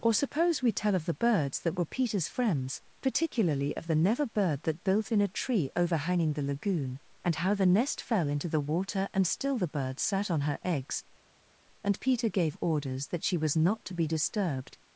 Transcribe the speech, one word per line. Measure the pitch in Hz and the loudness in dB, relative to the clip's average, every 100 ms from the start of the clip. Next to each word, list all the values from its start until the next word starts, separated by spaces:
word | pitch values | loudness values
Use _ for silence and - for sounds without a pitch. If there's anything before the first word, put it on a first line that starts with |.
Or | 233 | 2
suppose | 220 277 294 349 330 | 0 -2 0 0 2
we | 254 | 0
tell | - 208 | 0 0
of | 190 | 0
the | 160 | -2
birds | 151 240 202 139 - | 0 2 2 0 -2
that | 170 185 | -2 -2
were | |
Peter's | 170 - 254 196 - | -4 -2 0 0 -2
friends, | - 240 143 131 - - _ | -2 0 0 -2 -8 -16 _
particularly | 269 - 330 - 175 139 143 - | -4 0 -2 2 2 2 0 -2
of | |
the | 160 | 0
Never | 156 175 240 | 2 4 2
bird | 269 214 185 143 | 0 2 0 0
that | - 156 | -2 -2
built | - 202 208 | 0 0 2
in | 214 | 0
a | 202 | 0
tree | - - 233 139 | -2 0 0 0
overhanging | - 175 160 156 180 160 | 0 0 0 0 2 2
the | 147 | 0
lagoon, | 139 139 202 175 131 131 - - | -2 -2 -2 0 -2 -6 -12 -4
and | 175 | -2
how | 156 175 | 0 0
the | 202 185 | 2 4
nest | 190 269 - | 4 2 -4
fell | - 208 147 | -2 0 0
into | 147 165 | -2 0
the | 156 | -2
water, | 143 165 190 196 196 | 0 -2 -2 -4 -2
and | 196 185 | 0 0
still | - 277 262 | 0 -2 -2
the | 175 | -2
bird | 147 131 131 | -2 -4 -4
sat | - 196 202 | -2 -2 0
on | 160 | 0
her | 143 151 | 0 -2
eggs, | 185 156 131 - - - _ _ _ _ _ - | -2 -4 -4 -10 -10 -20 _ _ _ _ _ -6
and | 202 196 | -4 -2
Peter | 262 247 220 | 0 0 0
gave | 185 165 147 | 0 0 0
orders | 175 151 139 131 - | 0 0 -2 -6 -4
that | 170 | -4
she | - 170 | -2 0
was | 151 160 | 0 2
not | 165 226 - | 2 0 -4
to | |
be | 170 156 | -4 -2
disturbed. | 160 - 214 185 135 - - _ | -2 -2 -2 -2 -2 -6 -18 _